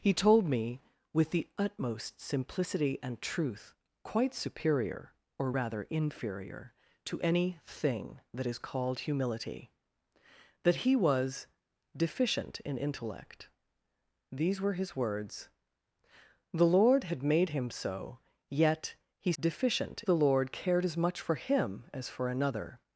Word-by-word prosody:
He 200 - +5
told 210 +2 +7
me, 120 -2 -1 0.3
with 160 0 +4
the 170 -1 0
utmost 130 - -3
simplicity 145 +1 -1
and 125 -3 -6
truth, 130 -11 -3 0.3
quite 250 +4 +1
superior, 150 - -1 0.2
or 135 -2 -1
rather 115 -5 -2
inferior, 125 -11 -5 0.3
to - - -5
any 175 +1 +2
thing 125 -9 -3
that 130 +1 -4
is 120 -1 -3
called 130 -1 -3
humility, 130 -6 -3 0.9
that 175 +7 +4
he 265 - +7
was 135 - +2 0.5
"deficient 210 +9 0
in 140 -4 -4
intellect." 125 -7 -6 0.8
These 170 +9 0
were 200 0 +1
his 185 -1 -4
words. 105 -5 -3 1.0
The 170 +1 +6
Lord 230 +10 +7
had 170 -7 -4
made 155 +6 +4
him 135 -5 -2
so, 95 +3 -6 0.3
yet 155 +2 +2 0.2
he 180 - +1
deficient 225 - 0
the 175 -5 +4
Lord 135 -2 +4
cared 180 +3 +1
as 170 -3 -1
much 175 +1 +1
for 165 - 0
him 120 - 0
as 130 -2 -5
for 125 0 -3
another. 130 -3 -2
150 Hz, 130 wpm, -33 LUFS, 125-175 Hz, 1.0 s, told